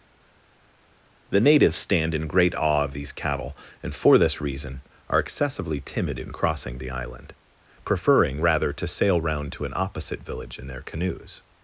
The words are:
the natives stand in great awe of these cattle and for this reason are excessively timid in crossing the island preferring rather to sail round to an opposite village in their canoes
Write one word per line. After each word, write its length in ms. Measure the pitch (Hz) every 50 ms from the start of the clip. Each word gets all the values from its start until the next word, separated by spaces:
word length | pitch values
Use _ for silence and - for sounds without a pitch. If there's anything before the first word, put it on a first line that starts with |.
| _ _ _ _ _ _ _ _ _ _ _ _ _ _ _ _ _ _ _ _ _ _ _ _ _ _
the 100 | 95 101
natives 380 | 113 143 156 139 104 82 80
stand 360 | - - - 98 82 80 80 82
in 120 | 76 78
great 300 | 78 95 92 90 87 -
awe 280 | 65 76 76 76 73 73
of 100 | 71 69
these 180 | 71 71 -
cattle 440 | - - - 73 71 67 62 67 69 - - - - _ -
and 100 | 73 71
for 240 | - - 143 143
this 220 | 110 87 78 - -
reason 420 | 73 71 67 67 69 67 67 69 - _ _ _ _
are 120 | _ - 80
excessively 600 | 76 - - - 143 143 - - 90 82 78 69
timid 380 | 67 - - 113 92 76 67
in 140 | 67 65 -
crossing 480 | 73 - - 82 78 - - 62 60 64
the 100 | - 64
island 440 | 65 62 60 60 62 62 - - - _ _ _ _ _ _ _ _ _ -
preferring 560 | - 104 90 - 143 139 120 87 69 67 73
rather 320 | 80 85 80 78 80 73 69
to 140 | - -
sail 340 | 87 - - 104 101 90 82
round 300 | 78 80 78 73 73 71 -
to 100 | - 73
an 100 | 69 -
opposite 500 | - 95 95 - - - - - - -
village 320 | - 65 64 60 62 -
in 100 | - 67
their 140 | 65 64 67
canoes 600 | 71 - - 80 90 92 67 - - - - - _ _ _ _